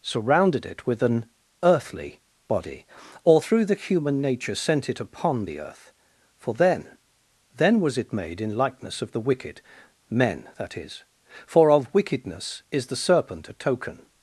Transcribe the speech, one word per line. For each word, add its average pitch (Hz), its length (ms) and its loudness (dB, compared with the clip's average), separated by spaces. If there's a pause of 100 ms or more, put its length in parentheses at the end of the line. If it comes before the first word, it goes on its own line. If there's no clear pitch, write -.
surrounded 139 640 2
it - 200 -12
with 120 180 0
an 117 240 0 (360)
earthly 131 560 0 (280)
Body, 80 380 -4 (380)
or 160 160 8
through 226 300 2
the 196 80 0
human 143 480 -2
nature 127 320 -4
sent 147 340 -2
it 123 100 -6
upon 123 460 -4
the 78 160 -8
earth, - 320 -16 (460)
for 113 180 -6
then, 165 420 0 (600)
then 208 240 4
was 156 160 0
it - 160 -4
made 87 260 -6
in 107 160 -6
likeness - 460 -4
of 107 120 -6
the 117 80 -4
wicked, 127 420 -4 (480)
men 110 480 -2
that - 180 -10
is, - 280 -14 (420)
for 160 240 6
of 147 240 4
wickedness 131 760 -4
is 131 180 -4
the 123 100 -6
serpent 151 500 0
a 113 60 -18
token. - 500 -4 (180)